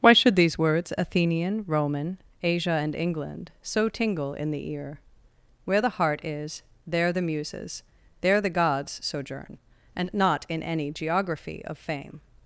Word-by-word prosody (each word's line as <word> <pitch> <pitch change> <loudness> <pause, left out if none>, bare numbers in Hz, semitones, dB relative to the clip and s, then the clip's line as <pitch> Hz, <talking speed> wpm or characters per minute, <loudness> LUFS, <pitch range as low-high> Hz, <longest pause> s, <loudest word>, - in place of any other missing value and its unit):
Why 235 -2 +12
should 235 -1 +8
these 170 -3 +6
words, 160 +1 +2
Athenian, 175 +4 +1
Roman, 150 +3 -1 0.2
Asia 170 0 +1
and 150 -1 0
England, 170 +2 -4
so 215 0 +1
tingle 200 - -1
in 150 +1 -4
the 145 - -5
ear? 145 0 -9 0.6
Where 200 +2 +3
the 250 - +3
heart 160 -8 0
is, 150 -4 -6 0.2
there 170 +1 +2
the 185 +1 -1
muses, 155 -3 -5 0.4
there 195 +4 +5
the 200 - +1
gods 165 -6 +1
sojourn, 135 -2 -6 0.4
and 180 0 -1
not 190 -2 +3
in 165 -1 -3
any 155 -3 -3
geography 165 +1 -2
of 155 - -9
fame. 150 -1 -8
165 Hz, 155 wpm, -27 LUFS, 150-180 Hz, 0.6 s, Why